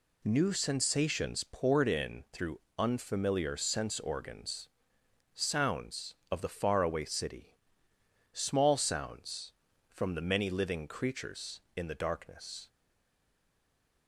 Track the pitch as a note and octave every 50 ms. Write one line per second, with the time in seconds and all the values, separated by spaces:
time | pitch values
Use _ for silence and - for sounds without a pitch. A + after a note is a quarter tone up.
0 | _ _ _ _ _ G#2+ A2 C3 F3 G3 F#3 - - - C#3 C3+ - - - C#3+
1 | D3+ D#3 - - D#2 B1+ A#1+ - - _ - - - B2+ C#3 D3 C#3 A#2 E2+ D2+
2 | C2+ A#1 A#1 B1 - _ - - F2+ E2 D2+ - _ _ _ - G#2 A#2+ B2 A#2+
3 | - - A2 G2 G2 G2+ G2 F#2 D#2+ C#2+ C#2+ C#2+ - - - A2 A2 G#2+ - -
4 | - D#2 D2 C2+ - B1+ A#1 G#1 - - - - - _ _ _ _ _ _ _
5 | _ _ _ _ _ _ _ - - - - D3 C#3+ B2+ F2 C2+ A#1 A#1+ - -
6 | - - - _ _ _ F2+ E2 D#2+ E2 - - - G2+ G2+ G2 F2+ E2 D#2+ D#2+
7 | D2 - - - F2+ D2 - B1 - - _ _ _ _ _ _ _ _ _ _
8 | _ _ _ _ _ _ _ - - - - C3+ C#3+ D3 C#3+ C3 - - - D2+
9 | C2+ - A#1 B1 - - - - - - _ _ _ _ _ _ _ _ _ -
10 | A2 F#2 F2 F2 E2+ F2+ F#2+ G2+ G#2 F#2+ F#2 F#2 G2 E2+ F2 D#2+ D2+ - - -
11 | B2+ C3 C3 - - - - - - - - - _ _ _ F2+ F2 D#2+ D2+ -
12 | E2+ D#2+ E2 - - - - - - - - - - _ _ _ _ _ _ _
13 | _ _ _ _ _ _ _ _ _ _ _ _ _ _ _ _ _ _ _ _
14 | _